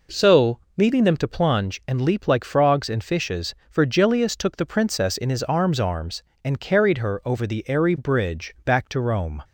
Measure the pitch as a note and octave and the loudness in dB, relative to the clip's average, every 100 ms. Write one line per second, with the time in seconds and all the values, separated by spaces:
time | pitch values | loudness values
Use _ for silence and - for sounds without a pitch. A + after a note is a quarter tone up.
0 | _ - G3+ E3+ A#2 A#2+ _ - G#3+ C4 | _ 2 6 6 4 -2 _ 0 2 4
1 | G3+ D#3+ D#3 - E3+ A2+ G2 - - B2+ | 2 2 -2 0 0 2 -2 -8 -6 -2
2 | C3+ G3+ - B2+ - C#3+ C#3+ C#3+ - A2 | 0 0 0 -2 0 2 4 2 -2 -6
3 | - E3+ - F2+ E2+ - _ - C#3+ F3 | -4 -4 -4 -6 -6 -12 _ 0 2 4
4 | G#3 A#3+ A#3 - G3 - E3+ - A3 - | 2 2 -2 -2 -6 -4 -4 -2 -2 0
5 | F#2+ - B2+ B2+ C3 D#3+ F#3 C3+ F#2+ E2 | -2 -2 -4 -4 -2 0 0 0 -2 -2
6 | E2 - _ _ C3+ C#3 - G3 G#3+ C#3 | -8 -10 _ _ -6 -6 0 2 2 0
7 | A2+ G2 B2 A#2+ A2+ G#2+ - C#3+ E3+ E3+ | -2 -4 -4 -4 -4 -4 -2 0 0 0
8 | C#3 C3 F#2 D#2+ - - - B2+ - C3+ | 0 0 0 -4 -10 -8 0 0 0 -4
9 | A#2+ A2 E2 D2 - | -2 -2 -4 -8 -12